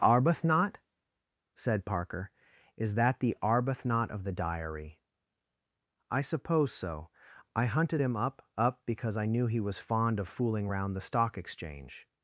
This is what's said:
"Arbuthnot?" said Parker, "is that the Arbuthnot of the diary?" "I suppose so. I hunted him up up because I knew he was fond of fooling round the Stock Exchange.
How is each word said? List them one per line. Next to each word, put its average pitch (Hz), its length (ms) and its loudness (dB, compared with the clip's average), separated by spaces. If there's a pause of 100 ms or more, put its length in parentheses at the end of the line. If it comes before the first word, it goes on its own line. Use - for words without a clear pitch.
"Arbuthnot?" 160 760 4 (760)
said 110 320 0
Parker, 90 460 -4 (440)
"is 107 200 -2
that 117 240 4
the 120 240 2
Arbuthnot 120 640 0
of 101 140 -6
the 98 80 -4
diary?" 82 720 -6 (1080)
"I 131 120 0
suppose 151 500 0
so. 80 380 -8 (440)
I 120 120 2
hunted 147 360 0
him 127 160 0
up 113 320 -4 (120)
up 123 260 0
because 113 320 -2
I 107 80 -2
knew 117 220 2
he 117 120 0
was 101 200 -4
fond 113 400 0
of 92 80 -4
fooling 110 420 -2
round 98 300 -2
the 92 100 -8
Stock 117 300 0
Exchange. 76 720 -14 (140)